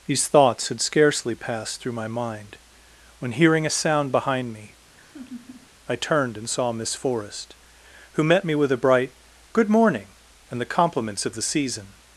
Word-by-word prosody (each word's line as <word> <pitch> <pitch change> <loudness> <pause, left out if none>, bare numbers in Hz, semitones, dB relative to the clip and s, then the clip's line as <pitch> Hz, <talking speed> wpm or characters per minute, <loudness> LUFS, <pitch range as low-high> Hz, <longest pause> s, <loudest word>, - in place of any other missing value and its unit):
These 140 -3 +1
thoughts 130 -7 +5
had 115 -3 -7
scarcely 145 -7 +3
passed 115 -3 -7
through 130 - -6
my 115 -2 -7
mind 110 -2 -8 0.6
when, 125 - -7
hearing 160 +2 +4
a - - 0
sound 150 -3 +1
behind 130 -3 -1
me, 105 -1 -18 1.1
I 120 - -2
turned 135 -5 -1
and 115 +2 -11
saw 120 -1 -1
Miss 115 0 -4
Forrest, 115 -6 -6 0.6
who 155 - 0
met 175 +5 +4
me 155 -2 -1
with 145 -2 +1
a 135 - +2
bright 130 +1 +2 0.4
"Good 230 -1 +3
morning" 210 - +3 0.4
and 120 - -7
the 120 - -4
compliments 150 - -1
of - - -5
the 110 - -8
season. 110 -10 -3
125 Hz, 170 wpm, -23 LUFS, 115-150 Hz, 1.1 s, thoughts